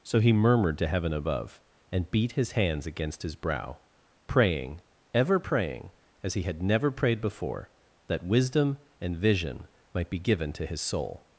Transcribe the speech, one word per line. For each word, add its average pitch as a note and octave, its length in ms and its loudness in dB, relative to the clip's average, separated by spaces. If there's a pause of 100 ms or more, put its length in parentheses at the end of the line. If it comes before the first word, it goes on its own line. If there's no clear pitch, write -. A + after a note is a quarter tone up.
So - 160 2
he A2+ 140 8
murmured G#2+ 460 4
to E2 80 0
Heaven E2 260 0
above D2 480 -4 (300)
and F2+ 200 -2
beat A2 220 2
his B2+ 200 -2
hands E2 340 0
against D#2 360 -6
his D#2+ 120 -6
brow, C#2+ 420 -6 (500)
praying, E2 540 0 (320)
ever D#3+ 260 2
praying, F#2 540 -4 (300)
as F#2+ 120 -4
he F#2 100 -2
had E2+ 180 -4
never A2 300 2
prayed A#2 300 0
before, D2+ 480 -6 (380)
that E2+ 180 -4
wisdom C3 520 2 (240)
and F2 160 -4
vision E2+ 500 0 (260)
might F2 160 -2
be F2+ 100 -4
given E2+ 340 0
to D#2 120 -6
his D#2+ 160 -8
soul. A#1 440 -6 (120)